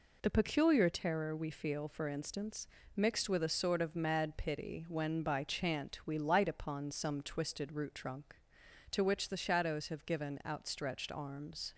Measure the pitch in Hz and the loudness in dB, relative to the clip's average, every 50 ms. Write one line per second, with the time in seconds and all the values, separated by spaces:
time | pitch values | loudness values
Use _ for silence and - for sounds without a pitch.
0 | _ _ - - - 208 - 220 208 - - 294 311 330 311 254 185 170 - - | _ _ -18 -2 0 4 4 4 4 4 4 6 8 8 8 8 8 6 4 0
1 | - 175 160 160 156 156 156 156 160 156 156 - - 156 143 147 147 151 - - | -2 0 0 0 -2 -2 -2 -2 -2 -4 -4 -4 -2 -2 -2 -2 -4 -6 -4 -4
2 | 156 147 143 143 151 - - 196 208 220 - - - - - - - - - - | -4 -2 -2 -4 -6 -4 -6 -6 -6 -6 -6 -10 -12 -12 -16 -20 -20 -8 0 2
3 | 202 226 233 - - - 190 175 160 160 - - - 180 175 165 170 156 160 170 | 2 2 2 0 0 2 2 2 2 0 0 0 2 2 2 2 2 0 0 -2
4 | 160 156 160 160 156 156 151 - - 160 147 - - - - - 165 170 170 156 | 0 2 2 2 0 0 -2 -4 -2 -2 -2 -4 -4 -6 -8 -8 -8 -4 -2 -2
5 | 156 156 160 165 151 156 143 135 147 - - - 185 175 160 147 139 - - - | 0 0 0 0 0 0 0 0 0 -4 -4 0 0 0 0 0 -2 -6 -10 -10
6 | - - 156 156 147 147 170 196 202 170 - - - 160 143 143 143 143 - - | -4 -2 -2 0 2 4 4 4 4 2 -2 -4 -6 -6 -4 -4 -4 -6 -6 -4
7 | - 156 147 143 139 - - - 156 - - - 147 143 156 151 147 139 _ - | -2 -2 -2 -2 -4 -4 -4 -2 -2 -2 -4 -6 -6 -6 -4 -4 -4 -4 _ -8
8 | - 139 131 139 - _ - - _ _ - - - - - - - - - - | -8 -8 -8 -8 -12 _ -20 -20 _ _ -20 -20 -20 -20 -20 -20 -14 -4 0 2
9 | 196 190 202 - - - 190 180 - - 180 175 170 165 151 151 147 - 160 143 | 4 4 4 2 0 -4 -4 -4 0 2 2 2 2 2 -2 -2 -4 -4 -6 -6
10 | - - 170 147 147 143 143 - - - 151 - - - - - 147 135 - - | -2 -2 0 0 0 -4 -4 -6 -4 -6 -6 -6 -4 -8 -6 -4 -4 -4 -4 -4
11 | - - - - 147 139 139 143 147 160 165 - - - - | -6 -6 -6 -6 -6 -6 -8 -8 -10 -10 -8 -8 -10 -8 -8